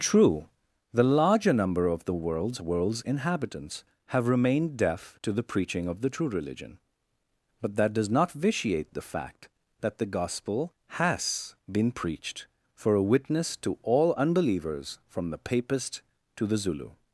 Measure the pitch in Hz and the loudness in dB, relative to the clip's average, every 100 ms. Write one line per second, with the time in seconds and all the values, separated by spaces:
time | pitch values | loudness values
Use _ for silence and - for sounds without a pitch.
0 | - 208 170 78 - _ _ _ _ 117 | 4 6 6 4 -8 _ _ _ _ 2
1 | 127 143 165 220 208 123 92 90 87 85 | 4 6 6 4 4 2 2 2 2 0
2 | - 87 82 80 104 123 85 87 92 113 | -2 -2 -2 -2 -2 -4 -2 0 0 -2
3 | - 139 135 175 123 76 71 - _ _ | -4 -2 -2 -2 -4 -8 -12 -14 _ _
4 | _ 131 120 127 123 139 165 127 92 82 | _ 0 2 4 4 2 -2 2 2 2
5 | - - - 104 - 101 90 92 87 87 | -8 -8 -2 -2 -2 -2 -2 -2 -4 -2
6 | 131 - 160 92 71 64 57 - _ _ | -4 -2 -4 -2 -6 -10 -14 -18 _ _
7 | _ _ _ _ _ _ 107 104 107 110 | _ _ _ _ _ _ -6 0 0 0
8 | 104 123 175 143 190 220 113 82 76 73 | 0 2 0 0 -2 0 -2 -2 -4 -12
9 | - 80 69 _ - _ _ _ 110 - | -8 -10 -10 _ -20 _ _ _ -6 -4
10 | 104 95 87 - - 107 170 _ _ - | -4 -2 -4 -6 -4 -4 -4 _ _ -2
11 | 170 - - - - _ - 101 113 - | 0 0 -4 -6 -10 _ -4 0 0 0
12 | 87 73 - - - _ _ _ 113 104 | -6 -6 -10 -12 -18 _ _ _ 2 4
13 | 98 131 - 156 165 - 104 - - 127 | 4 2 2 -2 -2 -4 -4 -4 2 4
14 | 165 135 147 175 151 92 80 73 69 - | 4 2 2 2 2 0 -2 -6 -10 -16
15 | _ - 85 78 - 123 120 135 - - | _ -6 -6 -6 -2 -2 0 -4 -4 -12
16 | _ _ _ - 104 107 98 73 62 - | _ _ _ -6 -2 0 -2 -4 -8 -18
17 | _ | _